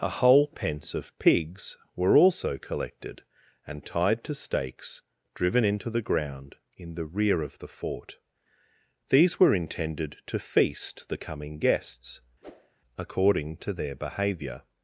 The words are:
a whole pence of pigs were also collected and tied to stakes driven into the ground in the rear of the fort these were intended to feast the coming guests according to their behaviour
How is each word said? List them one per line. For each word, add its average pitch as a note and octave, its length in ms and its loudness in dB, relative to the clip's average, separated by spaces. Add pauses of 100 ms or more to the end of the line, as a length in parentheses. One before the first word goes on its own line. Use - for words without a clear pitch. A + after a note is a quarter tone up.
a F#2+ 60 -2
whole C3+ 380 6
pence - 480 -4
of - 240 -6
pigs F#2 580 0 (180)
were F#2+ 220 4
also D3+ 400 2
collected C2+ 640 -6 (460)
and D2 180 -8
tied F#2+ 380 0
to D3+ 100 -6
stakes - 720 -6 (320)
driven G2+ 280 2
into G#2 280 0
the A#2 100 -2
ground C#2+ 540 -2 (200)
in E2+ 200 -10
the E2 100 -4
rear F2+ 380 0
of C#2+ 160 -10
the - 80 -10
fort - 500 -8 (920)
these D#3+ 300 4
were E3 140 8
intended D#2+ 720 -2
to - 140 -4
feast - 680 -2
the D#2+ 80 -4
coming D2+ 420 -8
guests - 640 -2 (760)
according F2+ 580 0
to - 160 -6
their D2+ 220 -4
behaviour D2+ 720 -4 (180)